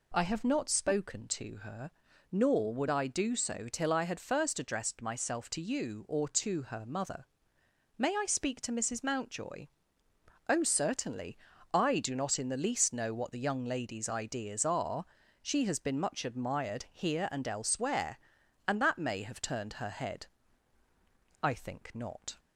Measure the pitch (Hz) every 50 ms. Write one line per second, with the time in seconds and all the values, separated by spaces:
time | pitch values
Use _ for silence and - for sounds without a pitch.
0 | _ _ - 180 175 175 226 214 - 247 285 302 - - - - - 190 196 208
1 | 190 - - 104 117 110 - - 117 107 110 104 107 107 107 110 131 156 _ _
2 | _ _ - - _ _ - 190 240 285 262 156 107 107 113 - - - 147 139
3 | 139 135 - 175 202 226 247 - - - - 95 107 123 - - 170 156 160 160
4 | 170 170 180 - - - 254 294 320 294 - - 131 - 117 110 - - - -
5 | 117 113 117 123 - - 123 117 - - - 165 165 202 269 294 196 120 104 107
6 | - - 156 151 151 147 - - - 220 190 156 127 - 117 110 110 113 147 190
7 | 190 - - - - _ _ _ _ _ _ _ _ _ _ _ _ _ _ -
8 | 233 320 392 415 415 - - - - 285 247 - - - 240 233 233 - 247 233
9 | - - 277 262 - - - - - - - - - - _ _ _ _ _ _
10 | _ _ _ _ _ - - _ _ - 269 339 320 - - - 143 156 - -
11 | - - 110 95 90 87 - - - - - - - _ - 175 220 277 180 160
12 | 135 131 127 127 139 139 - - 131 127 131 131 156 220 247 - - - - 120
13 | 113 113 113 117 120 - - 123 120 143 139 131 123 120 127 127 120 113 113 110
14 | 107 - 113 113 110 113 - 120 107 104 104 107 - - - 160 101 80 104 143
15 | 180 - - _ - - _ _ _ - - 294 262 202 156 - _ 139 135 139
16 | 180 196 - - - 127 117 127 123 123 139 147 135 104 101 123 - - _ -
17 | - 170 151 160 190 - - 277 - 117 104 104 113 - - - 233 277 277 147
18 | 85 76 - - - - _ _ _ _ _ _ _ - 202 208 254 330 - -
19 | 160 123 104 95 104 110 135 - - - 143 113 101 107 - - 120 104 101 -
20 | 135 101 90 - - - _ _ _ _ _ _ _ _ _ _ _ _ _ _
21 | _ _ _ _ _ _ _ _ - 151 123 - - - 95 - _ - - 113
22 | 120 98 - - _ - - - _ _ _